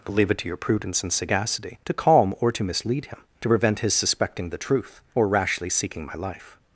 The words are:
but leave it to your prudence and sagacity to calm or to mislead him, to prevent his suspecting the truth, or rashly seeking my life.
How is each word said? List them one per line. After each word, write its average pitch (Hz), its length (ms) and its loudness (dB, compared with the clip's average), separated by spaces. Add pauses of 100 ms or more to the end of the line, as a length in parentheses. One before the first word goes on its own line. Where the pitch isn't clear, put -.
but 101 80 -6
leave 101 180 4
it 104 80 2
to - 80 -10
your 85 100 -6
prudence 104 460 -2
and 90 80 -4
sagacity 98 720 -4
to - 80 -4
calm 117 460 4
or 120 120 2
to 117 120 -4
mislead 107 420 -4
him, - 140 -14 (220)
to - 80 -2
prevent 110 300 4
his 107 140 0
suspecting - 560 -2
the 85 80 -6
truth, - 440 -2 (140)
or 110 120 4
rashly 95 420 0
seeking - 360 -4
my 76 100 -12
life. 87 420 -10 (180)